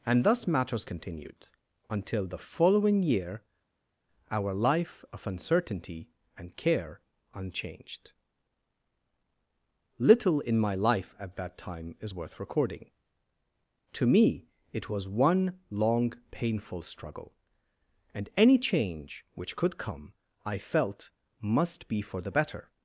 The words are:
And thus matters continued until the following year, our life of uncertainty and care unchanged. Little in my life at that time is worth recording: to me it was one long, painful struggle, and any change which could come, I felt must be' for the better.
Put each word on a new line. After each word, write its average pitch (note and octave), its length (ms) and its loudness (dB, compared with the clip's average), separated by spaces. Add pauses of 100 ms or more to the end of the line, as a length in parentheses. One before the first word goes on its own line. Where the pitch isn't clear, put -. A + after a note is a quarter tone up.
And B2 180 4
thus A3 240 2
matters B2+ 380 0
continued E2 640 -10 (420)
until G#2 380 -2
the F2+ 100 -8
following G3+ 680 2
year, G2+ 380 -2 (880)
our G2+ 220 -2
life C#3 600 0
of - 140 -12
uncertainty F#2 840 -2 (280)
and F2+ 200 -14
care F2+ 440 -2 (320)
unchanged. - 800 -10 (1900)
Little E3 420 6
in A2+ 180 0
my G#2 160 2
life G2+ 440 0
at F#2+ 180 -10
that F2+ 200 -8
time E2+ 440 -10
is G#2 140 -8
worth E2+ 280 -10
recording: G2 500 -4 (1040)
to B2 140 0
me D3 400 4 (260)
it - 160 -6
was G2 180 -4
one F3+ 520 2 (120)
long, A#2 440 2 (180)
painful G#2 500 -4
struggle, - 500 -14 (800)
and G2+ 220 -8
any B3 200 8
change F#2+ 800 -2
which - 220 -10
could - 200 -2
come, - 380 -10 (320)
I G#2 100 -4
felt G#2+ 540 -2 (280)
must B2 500 0
be' G#2+ 120 -2
for F#2 220 -8
the F#2+ 80 -6
better. - 400 -2 (140)